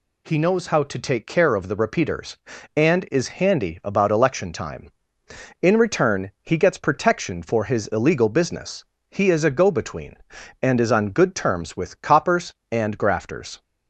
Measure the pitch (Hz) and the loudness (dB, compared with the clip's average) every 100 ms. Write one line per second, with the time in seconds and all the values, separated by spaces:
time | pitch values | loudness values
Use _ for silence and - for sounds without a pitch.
0 | _ _ - 151 165 185 - 160 139 131 | _ _ -4 0 0 -2 0 -2 -2 -8
1 | - 123 - - 165 104 90 101 110 - | -4 -4 0 2 2 2 -2 -4 -2 0
2 | 147 78 - - - - - - 160 180 | -2 -4 -10 -20 -20 -20 -6 2 2 2
3 | - 135 - - 190 175 92 82 - 104 | 0 -2 -2 -2 0 0 -2 -6 -2 0
4 | 101 107 131 - 90 - 82 65 - _ | 2 4 2 0 -10 -10 -10 -10 -18 _
5 | _ _ _ - - _ 170 220 226 - | _ _ _ -20 -20 _ 2 4 2 2
6 | 131 98 95 _ - 160 190 - - 139 | 0 0 -4 _ -4 2 2 2 -4 0
7 | 226 - - 87 85 117 101 120 107 110 | 0 0 -6 -10 -2 -2 0 -2 -2 0
8 | 127 160 110 127 175 73 - - _ _ | 2 4 2 2 -2 -6 -12 -16 _ _
9 | _ - 196 165 156 131 190 135 - 85 | _ -2 2 2 0 2 2 2 -6 -12
10 | 71 - - - - _ 127 123 113 113 | -14 -20 -20 -20 -20 _ 0 2 4 2
11 | 104 98 185 - 139 90 82 - 90 - | 2 2 0 0 -4 -4 -6 -8 -10 -10
12 | - 151 180 175 - _ _ 117 107 101 | 4 4 4 -2 -4 _ _ -2 -2 0
13 | 107 87 - 62 - - _ _ | 0 0 -6 -14 -14 -18 _ _